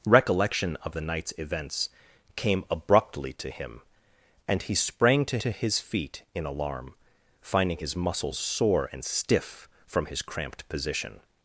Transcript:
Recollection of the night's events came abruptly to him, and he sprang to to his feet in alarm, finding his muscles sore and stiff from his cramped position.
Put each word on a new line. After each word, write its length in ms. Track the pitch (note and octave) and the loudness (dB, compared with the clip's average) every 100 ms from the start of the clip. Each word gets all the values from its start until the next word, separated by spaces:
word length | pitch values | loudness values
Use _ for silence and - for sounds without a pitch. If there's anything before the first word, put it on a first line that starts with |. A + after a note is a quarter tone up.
Recollection 720 | G#2+ A#2+ - F#2 G#2 - F#2 D#2+ | 8 6 8 2 2 0 -2 -4
of 100 | - | -6
the 80 | D#2+ | -4
night's 320 | D#2+ E2 - - | -4 -4 -4 -8
events 520 | D2+ D#2+ C#2+ - - _ - _ _ | -6 -6 -6 -6 -6 _ -20 _ _
came 300 | - A2+ F#2+ - | -2 2 2 0
abruptly 640 | E2 - G2+ - D2 C2+ | -4 6 6 6 -8 -8
to 180 | - C2+ | -8 -10
him, 300 | - B1+ A1+ _ _ _ _ _ _ - | -8 -12 -12 _ _ _ _ _ _ -2
and 160 | G2 | -2
he 100 | - | 0
sprang 520 | G2+ - - A#2 C#3 | -2 -2 4 4 6
to 120 | C#3+ A#2+ | 2 -2
to 120 | A#2+ | -4
his 300 | - A2 - | -2 -2 -2
feet 440 | - G#2 C#2+ - _ | -2 -4 -4 -10 _
in 100 | F2+ | -6
alarm, 500 | D2+ C#2+ C#2+ C2 C2 - _ _ _ _ | -6 -4 -4 -4 -10 -18 _ _ _ _
finding 380 | - F#2+ F#2 E2 | -2 2 2 0
his 180 | D2+ F2+ | -4 -2
muscles 420 | F2 - D2 - | -2 0 -4 -4
sore 520 | - - A2+ F2 C2+ | -6 2 4 4 0
and 120 | C2+ | -8
stiff 640 | - - - A2 - - - _ _ | -6 -6 2 2 2 -18 -20 _ _
from 200 | - F#2 | -2 -2
his 160 | - | -8
cramped 440 | - - C#2 - - | -8 -8 -8 -10 -8
position. 520 | D2+ D2 C#2 A1 G#1 _ _ | -4 -4 -4 -8 -14 _ _